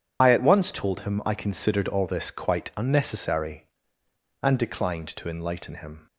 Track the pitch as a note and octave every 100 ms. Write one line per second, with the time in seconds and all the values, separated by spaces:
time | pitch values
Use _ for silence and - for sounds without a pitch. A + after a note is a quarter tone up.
0 | _ _ B2+ A#2+ B2+ G3+ F3+ - G2 F#2
1 | - G2+ - G#2+ G#2 F#2+ - G2+ F#2+ G2
2 | F#2 F2 - - - F2 - - B2 C#3+
3 | - - - D#2+ D#2 D2+ _ _ _ _
4 | _ _ _ _ C3+ C3+ - - F#2+ E2+
5 | D#2+ - E2+ E2 E2+ F2 - D#2 D2+ D#2
6 | _